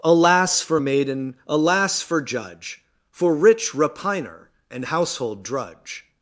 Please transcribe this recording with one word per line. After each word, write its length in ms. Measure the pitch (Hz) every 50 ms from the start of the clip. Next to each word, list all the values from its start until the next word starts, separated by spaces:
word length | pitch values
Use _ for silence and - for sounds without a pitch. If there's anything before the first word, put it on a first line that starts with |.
| -
Alas 600 | 160 170 165 170 170 180 180 185 180 - - -
for 160 | - 160 156
maiden, 580 | 139 139 139 139 143 135 135 135 131 131 127 _ _
alas 540 | - 151 151 156 170 180 196 196 185 - -
for 220 | - - - 156
judge, 640 | 139 110 120 120 104 92 87 85 90 - - _ _ _ _ _ _ _
For 240 | _ - 175 175 160
rich 380 | 147 170 220 226 226 - -
repiner 760 | - 135 156 147 151 - - 196 202 185 135 92 82 85 - _ _ _ _ _
and 160 | 123 127 127
household 580 | - 160 165 175 - - - 131 110 107 98
drudge! 640 | 95 101 131 135 113 87 80 _ _ - - - _ _ _ _